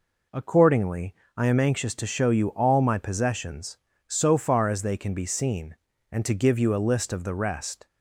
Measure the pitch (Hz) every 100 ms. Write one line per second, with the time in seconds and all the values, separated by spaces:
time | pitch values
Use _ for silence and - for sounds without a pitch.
0 | _ _ _ 127 - 170 165 131 95 87
1 | 90 _ _ - 120 123 139 131 117 -
2 | 110 - 123 113 101 - 127 135 127 107
3 | - 95 123 110 87 73 - - _ _
4 | _ - 156 160 - 123 107 101 101 98
5 | 104 92 90 - 135 95 78 - _ _
6 | _ 113 110 101 131 117 117 101 107 120
7 | - 95 92 92 104 73 - - - _